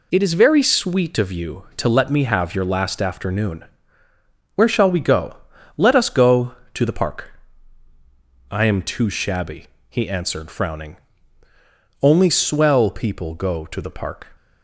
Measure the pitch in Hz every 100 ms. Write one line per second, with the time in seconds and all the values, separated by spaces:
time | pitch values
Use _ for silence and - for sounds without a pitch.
0 | _ 185 190 165 247 311 254 - 185 185
1 | 170 - 92 90 82 73 - - 120 117
2 | 131 143 127 104 90 92 92 92 95 -
3 | 98 - 92 95 107 82 - _ _ _
4 | _ _ _ _ _ - 226 - 190 180
5 | 135 110 82 - - - - - 202 262
6 | - - 123 123 123 - - - 113 -
7 | 78 - - - - - - - - _
8 | _ _ _ _ _ 104 110 101 - -
9 | 110 - - 90 85 - - _ _ -
10 | 92 95 85 82 78 - 87 78 78 76
11 | _ _ _ _ _ _ _ _ _ _
12 | 139 165 185 - - 151 151 135 107 -
13 | 113 - 82 80 95 82 80 - 80 -
14 | 78 - - - _ _